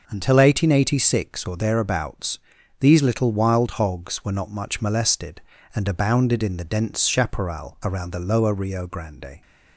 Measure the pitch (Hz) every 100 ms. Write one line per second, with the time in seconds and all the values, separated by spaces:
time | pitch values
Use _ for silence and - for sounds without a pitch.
0 | - 101 - 131 139 143 160 139 135 139
1 | - 113 - - - 90 110 113 104 90
2 | 73 - - - _ _ _ _ 135 156
3 | 135 - 123 104 113 117 120 - 104 87
4 | 87 - 101 98 98 104 98 - 104 110
5 | 113 - 80 - - - _ 110 98 87
6 | 104 120 127 113 107 90 85 107 110 -
7 | - - 120 - 92 80 71 - 101 92
8 | 87 87 90 113 110 98 98 95 90 90
9 | 80 67 67 69 _ _ _